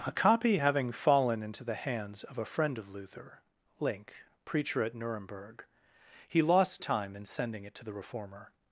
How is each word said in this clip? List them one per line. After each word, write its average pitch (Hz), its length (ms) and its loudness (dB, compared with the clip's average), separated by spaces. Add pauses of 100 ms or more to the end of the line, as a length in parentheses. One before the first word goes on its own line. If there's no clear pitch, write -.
A - 80 -4
copy 226 460 4
having 139 360 2
fallen 123 500 4
into 107 200 -8
the 113 120 -4
hands 104 500 -6
of - 140 -10
a 107 80 -4
friend 147 320 -2
of 98 100 -12
Luther, - 540 -14 (380)
Link, 110 340 -4 (320)
preacher 143 360 0
at 117 120 -2
Nuremberg, 110 720 -8 (600)
he - 140 4
lost 175 420 4
time 101 400 -2
in 104 80 -10
sending 110 400 -4
it 101 100 -14
to 117 100 -14
the 104 100 -8
Reformer. 101 580 -10 (180)